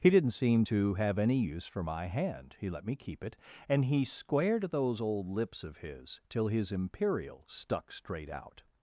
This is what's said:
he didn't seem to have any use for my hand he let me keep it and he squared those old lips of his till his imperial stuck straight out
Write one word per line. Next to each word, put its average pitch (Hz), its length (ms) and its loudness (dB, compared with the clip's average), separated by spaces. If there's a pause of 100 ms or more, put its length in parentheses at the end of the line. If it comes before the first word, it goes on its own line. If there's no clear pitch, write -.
he 180 80 8
didn't 175 220 6
seem 117 340 4
to 101 320 2
have 104 240 0
any 123 200 2
use 87 280 -2
for 95 160 -6
my 82 240 -4
hand 90 540 -6
he 98 100 -4
let 78 140 -8
me 120 100 -2
keep - 280 -10
it 110 120 -8 (320)
and 139 180 2
he 139 200 2
squared 190 680 -2
those 127 300 0
old 104 260 0
lips 95 380 -4
of 78 140 -12
his 67 500 -12
till 110 180 0
his 107 240 0
imperial 92 800 -2
stuck - 420 -6
straight 78 400 -8
out - 320 -12 (200)